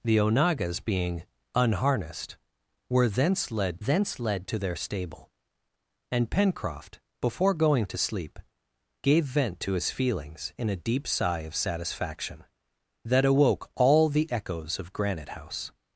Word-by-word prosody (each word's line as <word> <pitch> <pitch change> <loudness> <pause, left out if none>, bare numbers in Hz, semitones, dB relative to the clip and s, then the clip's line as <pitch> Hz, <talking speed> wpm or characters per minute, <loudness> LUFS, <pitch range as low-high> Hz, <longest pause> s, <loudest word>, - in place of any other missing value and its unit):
The 110 -2 +4
onagas 110 - +2
being 90 -5 -2 0.3
unharnessed, 125 +2 0 0.5
were 125 -1 +4
thence 135 - +1
led 95 -4 -2
thence 145 - 0
led 100 -5 -2
to 110 - -2
their 95 -3 -2
stable, 90 -7 -6 0.8
and 120 -2 +1
Pencroft 140 - -1 0.2
before 185 +11 +2
going 150 -9 +3
to 90 - -7
sleep 90 -9 -2 0.6
gave 150 +4 +5
vent 130 - -1
to 100 - -2
his 90 -2 0
feelings 90 - -3
in 115 - -2
a 95 -4 -3
deep 125 - -1
sigh 85 -2 +1
of 80 0 -10
satisfaction 85 +2 -3 0.6
that 130 +3 +4
awoke 135 0 +4
all 150 +5 +6
the 150 +1 +1
echoes 85 -8 -3
of 90 0 -11
Granite 100 -8 -3
House. - - -7
110 Hz, 140 wpm, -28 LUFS, 90-135 Hz, 0.8 s, all